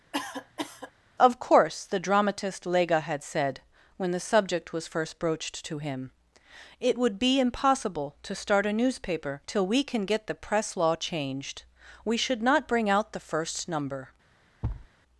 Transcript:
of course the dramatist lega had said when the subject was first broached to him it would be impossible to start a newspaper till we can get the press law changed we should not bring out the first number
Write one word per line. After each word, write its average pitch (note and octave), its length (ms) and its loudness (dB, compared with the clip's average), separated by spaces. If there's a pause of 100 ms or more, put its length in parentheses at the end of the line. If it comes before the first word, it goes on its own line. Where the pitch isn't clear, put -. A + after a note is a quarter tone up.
(1200)
of B3 200 6
course F#3 440 4
the G3+ 140 -2
dramatist G3 640 0
lega F3 380 4
had D3+ 240 -6
said C#3 340 -2 (380)
when F3+ 160 -2
the F3 80 -2
subject F#3 520 0
was E3 140 -6
first - 320 -4
broached - 460 -4
to D3+ 140 -8
him C3 340 -8 (640)
it A#3+ 180 2
would A#3 220 0
be C4 220 4
impossible A#3 840 0
to G3 140 -8
start G3+ 300 2
a G#3 60 0
newspaper F#3 720 -2
till F#3+ 220 0
we B3+ 160 2
can A3 220 -4
get G#3+ 240 -2
the D#3 80 -6
press - 400 -2
law E3 180 4
changed C#3 680 -6 (400)
we A3+ 140 0
should A3+ 240 0
not C4 260 2
bring A3+ 220 2
out G3+ 240 0
the F3+ 120 -10
first - 400 -4
number C3+ 460 -6 (1080)